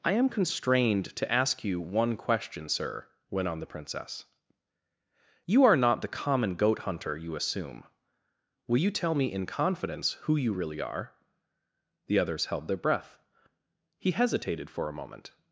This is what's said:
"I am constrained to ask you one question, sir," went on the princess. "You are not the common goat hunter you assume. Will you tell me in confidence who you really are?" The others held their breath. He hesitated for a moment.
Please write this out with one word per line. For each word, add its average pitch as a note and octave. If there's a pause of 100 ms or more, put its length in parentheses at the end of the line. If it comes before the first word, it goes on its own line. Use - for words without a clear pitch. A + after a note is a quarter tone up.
"I E3
am B3
constrained B2+
to -
ask B2+
you F#2
one G#2+
question, D#2+
sir," A#1 (220)
went F#2+
on E2
the D#2+
princess. - (1200)
"You B3+
are G#3
not A#2+
the -
common A#2+
goat G#2+
hunter E2
you E2
assume. D2+ (840)
Will A#2+
you F#3+
tell E3+
me C#3
in G2
confidence F2+ (120)
who D#3
you B2
really D#2
are?" C#2+ (920)
The G#2
others E2
held D#2+
their F#2+
breath. C#3+ (800)
He F3+
hesitated G#2
for D#2
a D2
moment. G#1+ (200)